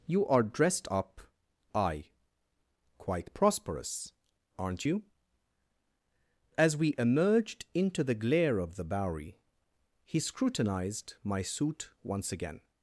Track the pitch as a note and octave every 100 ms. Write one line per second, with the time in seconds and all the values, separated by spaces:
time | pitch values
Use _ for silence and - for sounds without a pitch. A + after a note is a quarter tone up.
0 | - F#3 - B2+ G#2+ - E3 - - G2
1 | - - - _ _ _ _ G#2+ F#2+ D2+
2 | D2+ _ _ _ _ _ _ _ _ _
3 | - F2+ - - G3+ - - D2 A#1 -
4 | - _ _ _ _ - F#2 F#2 C#3 G3
5 | - _ _ _ _ _ _ _ _ _
6 | _ _ _ _ _ - D#3+ D3 D#3+ C3+
7 | A#2 C3+ F#3+ A3+ G#3+ - - E3+ F#3+ F3+
8 | C3 A2 A2+ D#3+ D#3+ G#2+ F2 F#2 E2 G2
9 | F#2+ D#2 D#2 - _ _ _ _ _ _
10 | _ D#3+ - - C4 B3+ G#2+ F#2+ F#2 G#2+
11 | - - G#2 G2 G2 - D3 D#3 - _
12 | - G2+ - F2 F2 D#2 _ _